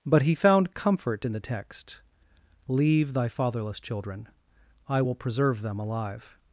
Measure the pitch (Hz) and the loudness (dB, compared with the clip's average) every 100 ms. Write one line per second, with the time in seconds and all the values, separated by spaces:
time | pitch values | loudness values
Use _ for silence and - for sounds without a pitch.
0 | 143 151 143 160 202 196 180 - 208 190 | 4 4 4 4 6 6 2 0 0 2
1 | - 107 123 110 - 110 - - - - | 0 -4 -4 -6 -6 -8 -8 -16 -16 -20
2 | _ _ _ _ _ _ - 131 151 156 | _ _ _ _ _ _ -4 0 4 4
3 | 147 131 120 - 123 117 107 104 - 104 | 2 0 -2 -2 -2 -2 -6 -8 -8 -8
4 | 101 98 110 _ _ _ _ _ - 135 | -8 -12 -14 _ _ _ _ _ -4 0
5 | 127 127 131 117 139 113 107 101 107 113 | 0 -2 -4 2 2 2 -4 -6 -4 -4
6 | 107 110 - _ _ | -6 -8 -16 _ _